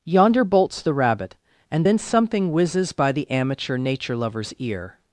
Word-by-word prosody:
Yonder 195 Hz, +8 st, +5 dB
bolts 190 Hz, -3 st, +2 dB
the 160 Hz, -, 0 dB
rabbit, 115 Hz, -9 st, 0 dB, 0.3 s
and 160 Hz, +3 st, 0 dB
then 205 Hz, +4 st, +4 dB
something 220 Hz, -5 st, +1 dB
whizzes 175 Hz, +2 st, 0 dB
by 140 Hz, -2 st, +1 dB
the 145 Hz, 0 st, -4 dB
amateur 130 Hz, 0 st, -2 dB
nature 130 Hz, -1 st, -3 dB
lover's 110 Hz, -2 st, -5 dB
ear. 100 Hz, -8 st, -8 dB
145 Hz, 165 wpm, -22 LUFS, 125-190 Hz, 0.3 s, Yonder